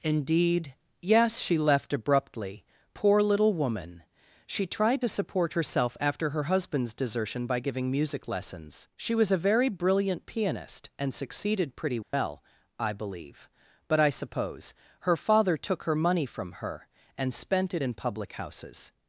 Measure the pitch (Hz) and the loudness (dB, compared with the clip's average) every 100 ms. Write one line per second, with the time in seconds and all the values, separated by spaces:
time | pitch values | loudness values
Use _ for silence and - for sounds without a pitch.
0 | 160 151 139 165 170 170 151 - _ _ | 2 0 2 2 4 2 -2 -16 _ _
1 | 175 220 233 - - 165 151 143 - 131 | 4 4 4 0 0 2 4 4 2 -4
2 | 127 139 - - 98 98 _ _ _ - | 2 2 2 -8 -8 -10 _ _ _ 0
3 | 202 208 208 202 214 175 135 107 85 87 | 4 4 4 4 2 2 0 -2 -6 -14
4 | _ _ _ _ - - 185 - 214 269 | _ _ _ _ -10 -4 -4 2 2 2
5 | 233 - 190 190 170 170 156 151 123 - | 0 -2 -2 0 0 0 0 0 0 0
6 | 147 - 151 151 143 190 185 139 120 - | -2 0 -4 -2 0 0 0 -2 -2 -2
7 | 127 117 110 123 120 123 135 127 127 135 | -2 -2 -2 -4 -2 -2 -2 -2 -2 0
8 | 151 143 - 95 - 87 78 - - - | -2 -4 -4 -6 -6 -12 -12 -16 -20 -10
9 | - 226 196 185 190 226 262 185 180 196 | -2 2 4 4 4 2 2 0 2 2
10 | 196 180 - 226 202 107 73 - - - | 2 -4 -4 -2 -2 -2 -8 -16 -18 -4
11 | 139 - 135 - - 185 147 - 156 120 | -4 -4 -8 -4 -2 0 -2 -2 -2 -2
12 | - 143 95 73 _ _ _ - 113 104 | -2 -2 -2 -4 _ _ _ -6 -4 -4
13 | 104 90 73 - - _ _ _ _ 156 | -6 -8 -12 -18 -20 _ _ _ _ 4
14 | 151 - - 135 98 71 - - _ _ | 4 2 -6 -2 -4 -6 -14 -18 _ _
15 | - 165 - 214 190 156 - 180 - 156 | 0 0 4 4 4 0 -2 -4 0 0
16 | 170 180 135 - 90 - 101 76 - _ | 2 2 -2 -4 -8 -6 -8 -8 -14 _
17 | _ - 131 - - 190 190 170 131 117 | _ -4 -4 -4 -2 0 0 -2 -4 -2
18 | 127 107 101 - 82 - 73 - - _ | -4 -4 -8 -8 -10 -10 -14 -14 -18 _